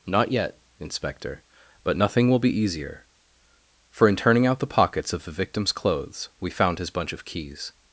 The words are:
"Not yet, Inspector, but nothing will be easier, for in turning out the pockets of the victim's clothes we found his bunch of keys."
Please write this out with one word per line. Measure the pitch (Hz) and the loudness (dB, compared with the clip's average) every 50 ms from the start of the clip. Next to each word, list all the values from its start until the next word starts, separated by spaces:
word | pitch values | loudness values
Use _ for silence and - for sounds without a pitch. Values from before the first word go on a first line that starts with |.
| _ | _
"Not | 95 92 104 120 - | 2 2 2 2 2
yet, | 131 117 92 - - _ _ _ _ _ | 0 -2 -2 -2 -6 _ _ _ _ _
Inspector, | 78 80 - - - 71 69 - - 62 71 - _ _ _ _ - _ _ _ _ | -12 -12 -10 -8 -8 -8 -8 -8 -10 -12 -12 -12 _ _ _ _ -20 _ _ _ _
but | 90 78 | -2 2
nothing | 82 104 101 - 120 120 123 | 2 2 2 4 4 4 4
will | 127 123 | 4 4
be | 117 123 | 2 2
easier, | - 107 107 98 85 78 71 69 - - _ _ _ _ _ _ _ _ _ _ _ _ _ _ _ _ _ _ | 2 2 0 0 -2 -4 -8 -10 -12 -14 _ _ _ _ _ _ _ _ _ _ _ _ _ _ _ _ _ _
for | _ - 117 | _ 4 4
in | 107 98 | 4 4
turning | 95 - - - 120 123 | 4 4 4 4 4 4
out | 127 131 - | 2 0 -2
the | - | -4
pockets | - - - 95 87 - 80 - - - | 0 4 2 2 4 2 -6 -4 -4 -6
of | 82 - | -6 -6
the | - | -10
victim's | 78 87 95 - - 107 101 - | -6 -6 -6 -4 -2 -4 -2 -2
clothes | - - - 101 82 71 69 - - - - - _ _ | -4 0 0 0 0 0 -4 -8 -12 -14 -16 -16 _ _
we | 92 90 | -8 -8
found | - - 101 90 85 82 | 0 2 2 2 2 -2
his | 90 82 | -6 -6
bunch | _ 90 80 76 - | _ -6 -6 -6 -10
of | - - | -12 -14
keys." | - - 87 76 69 69 - - - _ _ _ _ | -10 -10 -10 -10 -10 -12 -14 -14 -16 _ _ _ _